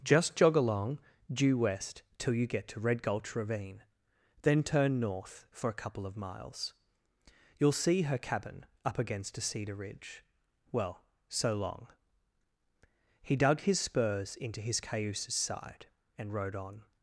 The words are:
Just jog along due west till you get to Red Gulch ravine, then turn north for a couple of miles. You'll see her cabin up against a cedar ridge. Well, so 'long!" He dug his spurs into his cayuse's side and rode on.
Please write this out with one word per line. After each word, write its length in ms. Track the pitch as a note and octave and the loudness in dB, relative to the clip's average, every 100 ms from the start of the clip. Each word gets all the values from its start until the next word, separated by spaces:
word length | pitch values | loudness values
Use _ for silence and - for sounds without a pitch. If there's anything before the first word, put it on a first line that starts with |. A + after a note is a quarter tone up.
Just 320 | - D3 F3 | 6 6 6
jog 200 | - E3 | 6 6
along 440 | D#3+ A#2+ G2+ G#2 D3 - _ - | 8 4 2 -2 -4 -10 _ -10
due 260 | B2+ C#3 B2+ | 2 4 6
west 440 | A2+ F#2+ - - _ - | 2 0 -8 -12 _ -6
till 160 | - | 0
you 140 | A#2 A#2+ | 0 0
get 200 | G#2+ - | -2 -4
to 100 | - | -4
Red 240 | A#2 A#2+ | 0 0
Gulch 320 | - G#2 - | 0 -2 -2
ravine, 480 | - G#2+ A2 F#2+ G2 _ _ _ _ _ _ | -6 -4 -6 -6 -14 _ _ _ _ _ _
then 220 | - D3 | 4 4
turn 360 | D3 D3 C#3 B2+ | 4 4 4 2
north 480 | A2+ F#2+ - - - | 0 -4 -10 -20 -20
for 180 | - A#2+ | -6 -6
a 60 | |
couple 320 | G#2 A2 G#2+ G2 | -4 -8 -8 -8
of 100 | G2+ | -8
miles. 560 | F#2+ G#2+ - - - _ _ _ _ _ - _ _ _ | -10 -10 -12 -10 -12 _ _ _ _ _ -20 _ _ _
You'll 140 | D3 | 4
see 300 | C#3 E3+ F#3 | 4 2 2
her 140 | D3 C3+ | 2 -2
cabin 480 | - A2 - F2 - _ | -2 -4 -4 -14 -18 _
up 140 | C3 A2+ | -4 -2
against 380 | A2+ G#2 G2+ - | -4 -4 -6 -6
a 60 | |
cedar 320 | - A2+ G#2 | -6 -6 -8
ridge. 500 | G2+ G2+ - - - _ _ _ _ _ | -8 -12 -14 -18 -20 _ _ _ _ _
Well, 320 | A#2+ F#2 - _ _ _ | -2 -2 -6 _ _ _
so 260 | - A#2+ | -2 0
'long!" 340 | G#2 F#2 E2+ A#2 _ _ _ _ _ _ _ _ _ _ _ _ _ | 0 -2 -6 -16 _ _ _ _ _ _ _ _ _ _ _ _ _
He 140 | - C#3 | -2 4
dug 240 | C3+ D3+ | 4 4
his 180 | - F#3+ | 2 0
spurs 580 | - C3 A2 G2+ G2 - | 0 0 0 0 -6 -8
into 260 | B2 G#2+ | -8 -6
his 180 | A2 A2+ | -4 -4
cayuse's 560 | - A2+ G#2+ G2+ - | -4 -4 -2 -4 -6
side 520 | - - - - - - _ _ - | -4 -4 -6 -10 -18 -20 _ _ -12
and 160 | G#2 | -6
rode 220 | G#2 G2 | -4 -4
on. 300 | G2 F#2+ G#2 - _ | -6 -10 -14 -20 _